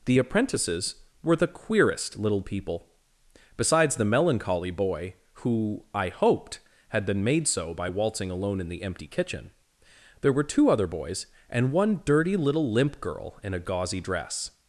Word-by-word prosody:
The 125 +1 +5
apprentices 200 - +1 0.2
were 165 0 +4
the 175 - +3
queerest 220 +4 +1
little 105 -1 0
people. 95 -3 -7 0.7
Besides 160 -3 +5
the 110 - +1
melancholy 105 - +2
boy, 95 -1 -3 0.2
who, 110 -4 -2
I - - -1
hoped, - - +1 0.3
had 110 -2 -1
been 100 -1 -1
made 150 +7 +2
so 85 - +1
by 90 +2 -5
waltzing 105 0 -2
alone 95 +1 -3
in 85 - -7
the 85 +3 -9
empty 90 -6 -8
kitchen, - - -5 0.7
there 140 - +5
were 150 +2 +2
two 290 - +4
other - - +4
boys - - -6 0.2
and 125 +1 +1
one 195 +2 +2
dirty 160 +7 +4
little 145 - +1
limp 140 +5 +2
girl - - -9
in 100 -2 -5
a - - -3
gauzy 90 +1 -3
dress. - - -4
110 Hz, 165 wpm, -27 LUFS, 95-150 Hz, 0.7 s, The